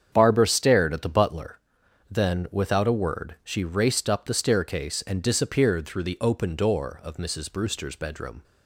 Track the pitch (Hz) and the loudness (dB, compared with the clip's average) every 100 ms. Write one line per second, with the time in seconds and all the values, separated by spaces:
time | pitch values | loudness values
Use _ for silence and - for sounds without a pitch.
0 | _ 110 113 110 107 - 139 117 82 73 | _ 6 6 6 4 4 4 4 4 -2
1 | 82 80 104 78 - - _ _ _ _ | 0 2 2 -2 -12 -18 _ _ _ _
2 | _ 101 95 87 87 101 95 98 107 117 | _ -2 0 0 -2 -2 0 2 2 0
3 | 87 - - - - 107 87 92 120 - | -2 -4 -10 -16 -8 -6 -2 0 0 0
4 | - 101 - 117 - 107 87 87 73 - | 0 -2 -2 -2 2 0 0 -6 -6 -8
5 | - 95 101 117 147 - 131 85 78 101 | -4 -2 0 -2 -2 2 2 2 -4 -6
6 | 87 87 117 110 92 82 104 90 67 - | -6 -2 -2 0 -4 0 0 0 -4 -10
7 | 82 80 87 78 76 95 107 - 73 - | -14 -8 -8 -8 -8 -6 -6 -6 -8 -8
8 | 78 73 65 76 _ _ | -10 -8 -12 -14 _ _